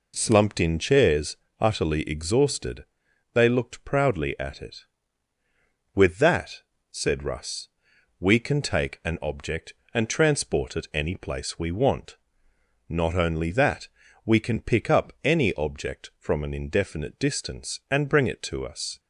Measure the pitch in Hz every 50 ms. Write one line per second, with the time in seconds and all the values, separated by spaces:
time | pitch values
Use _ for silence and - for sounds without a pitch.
0 | _ _ - - - - 113 104 107 104 - - 92 82 82 80 - - 139 139
1 | 123 87 76 73 73 - - _ _ _ _ _ 113 110 104 - 90 80 78 78
2 | - - 76 78 82 85 107 131 143 135 - - - 64 60 - - _ _ _
3 | _ _ _ _ _ _ _ 117 117 120 120 123 120 _ - - _ - - 139
4 | 139 139 110 80 73 71 - - 67 69 - - - 58 - - _ _ _ _
5 | _ _ _ _ _ _ _ _ _ _ _ _ _ _ _ _ _ _ _ 101
6 | 98 90 87 98 139 170 160 95 - - - - _ _ _ _ _ _ - -
7 | - 78 71 67 69 71 62 - - - - - - _ _ _ _ _ _ _
8 | _ _ _ _ 87 95 110 120 - - 147 147 - - - 80 71 67 - _
9 | _ 85 80 - - 76 71 71 - - 80 82 _ - - _ _ _ _ 117
10 | 110 - - - 160 156 147 - - _ - 76 67 - - - - - - 78
11 | 73 82 92 - - - 67 65 65 - - - 85 85 87 104 135 127 85 57
12 | - - - _ _ _ _ _ _ _ _ _ _ _ _ _ _ _ 80 85
13 | 82 82 85 92 85 82 80 80 82 85 87 123 143 123 80 - - _ _ _
14 | _ - _ _ _ 107 113 110 - - 117 - _ - 127 104 - - 160 117
15 | - - _ _ - 127 165 165 131 95 - - 76 76 73 73 - 69 67 _
16 | - - _ _ _ - 87 76 73 73 71 71 71 71 - 101 95 - - 78
17 | 71 58 - _ 131 143 - - - - 65 - - - - - _ _ 135 143
18 | 147 139 151 147 131 95 - _ - - - 65 65 - - - - - - _
19 | _